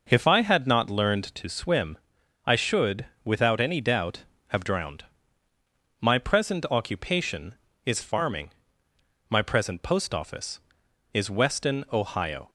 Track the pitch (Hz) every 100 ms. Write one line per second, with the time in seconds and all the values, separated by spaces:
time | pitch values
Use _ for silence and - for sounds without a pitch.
0 | - 120 160 202 202 180 131 117 113 101
1 | 104 101 - - 85 - - 160 80 78
2 | _ _ _ _ - 120 - 208 113 98
3 | 127 _ 110 107 117 110 127 170 117 120
4 | 87 - - _ _ 101 92 92 76 73
5 | - _ _ _ _ _ _ _ _ _
6 | 117 123 - 202 220 185 - 120 - 98
7 | - 180 - 82 80 - _ _ - 113
8 | - 110 160 80 73 _ _ _ _ _
9 | _ _ _ 107 - 120 101 87 - 190
10 | - 85 73 - - - _ _ _ _
11 | _ 104 101 101 139 - 147 139 - 110
12 | 98 98 82 69 -